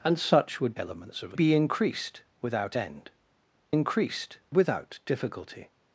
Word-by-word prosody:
And 160 +1 +3
such 155 -4 +4
would 125 -4 -1
elements 85 -1 -8
of - - -11
a - - -13
be 155 -2 +5
increased 150 -1 +1 0.2
without 115 -5 -2
end, 75 - -5 0.6
increased 215 - 0 0.2
without 185 -5 +2
difficulty. - - -5
150 Hz, 130 wpm, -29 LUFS, 110-165 Hz, 0.6 s, be